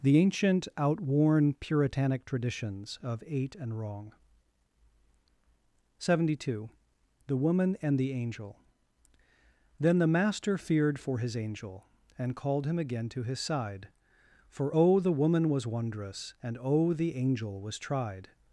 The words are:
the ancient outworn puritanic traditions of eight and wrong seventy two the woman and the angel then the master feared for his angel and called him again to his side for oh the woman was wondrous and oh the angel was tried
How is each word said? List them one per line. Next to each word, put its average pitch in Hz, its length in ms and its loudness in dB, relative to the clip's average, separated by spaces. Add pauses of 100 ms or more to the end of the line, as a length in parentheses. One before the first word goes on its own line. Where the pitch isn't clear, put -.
the 139 140 6
ancient 185 500 4 (100)
outworn 147 760 4
puritanic 135 720 0
traditions 110 760 -6
of 117 240 -8
eight 135 280 -6
and 120 220 -8
wrong 107 360 -10 (1900)
seventy 160 500 0
two 107 220 -6 (560)
the 139 80 0
woman 180 480 2
and 143 160 2
the 135 120 0
angel 117 460 -8 (1200)
then 170 200 4
the 165 80 4
master 196 500 0
feared 151 420 0
for 131 200 -4
his 117 180 -4
angel 107 480 -8 (320)
and 127 180 -4
called 139 300 -2
him 170 140 -2
again 120 300 -4
to 123 120 -8
his 123 180 -6
side 104 500 -6 (580)
for 139 280 -4
oh 180 280 6
the 180 120 2
woman 160 360 4
was 135 180 0
wondrous 110 760 -6
and 117 200 -6
oh 156 320 2
the 165 240 -2
angel 113 440 0
was 104 160 -10
tried 107 520 -6 (240)